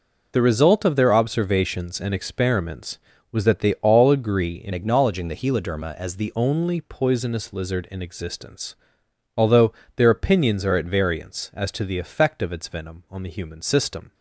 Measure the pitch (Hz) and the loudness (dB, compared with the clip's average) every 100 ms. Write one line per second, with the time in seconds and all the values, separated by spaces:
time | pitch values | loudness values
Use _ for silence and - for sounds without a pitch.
0 | _ _ _ 131 120 110 156 214 180 135 | _ _ _ 2 2 6 4 6 2 2
1 | 127 107 113 - 98 95 92 92 87 - | 4 4 2 -2 0 0 0 -4 -8 -6
2 | 98 98 - - 127 113 85 67 - - | -4 -4 -6 -2 0 0 -2 -10 -12 -16
3 | _ _ _ 110 104 104 104 - 107 113 | _ _ _ 0 2 2 0 2 4 6
4 | 131 143 110 98 85 87 - 90 104 123 | 6 2 0 -2 -2 -6 -8 -6 0 2
5 | 127 90 85 78 135 120 87 78 78 78 | 2 0 -6 -4 -2 -2 -4 -6 -8 -8
6 | 90 92 107 113 123 156 175 175 - - | -10 -6 -6 -2 0 0 -2 -4 -8 -4
7 | 131 123 120 113 - 98 92 92 87 92 | 0 0 -2 -6 -6 -8 -4 -4 -6 -10
8 | 90 - 87 - - - - - _ _ | -10 -10 -10 -10 -16 -16 -16 -16 _ _
9 | _ _ _ - 110 120 113 _ _ - | _ _ _ 0 4 6 4 _ _ 2
10 | 117 110 - 196 131 101 98 90 85 98 | 4 4 2 2 2 0 0 0 0 0
11 | 92 80 104 - - - 101 - 98 90 | 0 -2 -8 -14 -14 -8 -8 -4 -4 -4
12 | 85 - 156 - 87 85 - 85 80 85 | -8 0 0 0 -6 -6 -10 -10 -12 -16
13 | _ 95 92 - 82 80 - 143 - 85 | _ -10 -10 -8 -10 -10 -2 -2 -2 -10
14 | 85 _ | -14 _